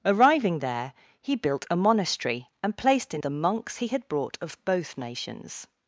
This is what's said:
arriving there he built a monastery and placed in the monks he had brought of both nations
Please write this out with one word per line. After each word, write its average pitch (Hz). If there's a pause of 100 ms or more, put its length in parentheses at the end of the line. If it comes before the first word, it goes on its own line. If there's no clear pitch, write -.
arriving 214
there 127 (280)
he 277
built 139
a 175
monastery 180 (140)
and 208
placed 269
in 151
the 143
monks 165
he 240
had 247
brought 139
of -
both 185
nations - (200)